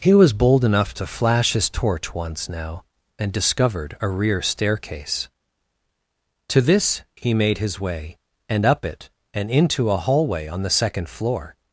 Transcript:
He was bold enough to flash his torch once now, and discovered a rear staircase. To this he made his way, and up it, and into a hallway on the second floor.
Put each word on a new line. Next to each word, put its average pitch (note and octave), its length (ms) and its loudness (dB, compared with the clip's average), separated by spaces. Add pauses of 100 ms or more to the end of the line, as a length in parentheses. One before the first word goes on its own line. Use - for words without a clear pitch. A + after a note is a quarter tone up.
He F#3+ 140 6
was F#3 180 8
bold B2 320 4
enough G#2 300 2
to F#2+ 100 -6
flash A#2 480 0
his G#2+ 160 0
torch - 460 -4
once E2 340 -8
now, E2 360 -10 (340)
and G2+ 120 -4
discovered G2 680 -2
a G#2 60 -2
rear G2 340 0
staircase. - 880 -4 (1200)
To C#3 100 4
this D#3+ 440 2 (120)
he A#2+ 200 -2
made G#2+ 240 2
his G#2 200 -4
way, E2 380 -6 (320)
and G#2+ 160 0
up C#3 200 2
it, - 260 -10 (240)
and G#2 160 -4
into C3 400 2
a G2 60 2
hallway G2+ 500 0
on F2 160 -6
the F#2+ 160 -2
second F#2+ 300 -2
floor. G#2+ 480 -6 (160)